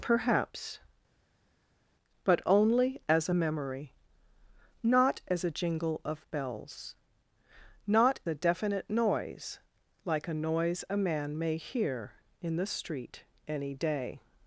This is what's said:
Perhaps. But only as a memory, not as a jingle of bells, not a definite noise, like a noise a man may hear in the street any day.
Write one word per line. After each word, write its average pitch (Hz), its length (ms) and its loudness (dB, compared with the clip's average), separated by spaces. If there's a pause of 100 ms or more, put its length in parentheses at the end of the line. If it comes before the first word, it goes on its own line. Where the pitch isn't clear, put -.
Perhaps. - 760 0 (1400)
But 180 220 4
only 233 640 4
as 160 200 4
a 180 60 2
memory, 151 600 -2 (880)
not 254 440 4
as 180 160 0
a 170 80 0
jingle 160 540 -2
of 151 260 -6
bells, 139 640 -6 (920)
not 226 400 4
a 160 80 0
definite 190 540 0
noise, 190 720 -2 (460)
like 156 220 -2
a 160 80 -4
noise 165 540 0
a 202 80 -2
man 156 420 0
may 165 180 -2
hear 139 560 -4 (280)
in 165 160 -2
the 185 100 0
street - 580 -8 (220)
any 143 280 -4
day. 139 440 -2 (280)